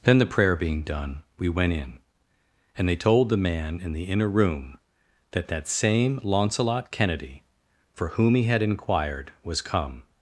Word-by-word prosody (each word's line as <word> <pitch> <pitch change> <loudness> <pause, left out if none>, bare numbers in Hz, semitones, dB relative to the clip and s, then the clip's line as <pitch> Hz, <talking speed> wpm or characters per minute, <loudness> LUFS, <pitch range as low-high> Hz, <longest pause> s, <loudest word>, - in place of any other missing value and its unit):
Then 125 +1 +8
the 125 - +6
prayer 100 -6 +3
being 80 -2 -2
done 75 -1 -7 0.2
we 90 - -1
went 90 0 +1
in, 65 -6 -8 0.8
and 90 - 0
they 90 - +2
told 115 +6 +4
the 115 - +2
man 85 -3 -2
in 85 -3 -6
the 80 +3 -6
inner 100 +3 0
room 80 -11 0 0.5
that - - -3
that - - -5
same 120 +5 +2
Launcelot 105 +5 0
Kennedy, 75 - -3 0.5
for - - -5
whom 115 +1 +4
he 125 -1 +4
had 115 -1 +2
inquired, 75 -10 -2
was - - -3
come. 65 -2 -4
90 Hz, 170 wpm, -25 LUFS, 75-110 Hz, 0.8 s, Then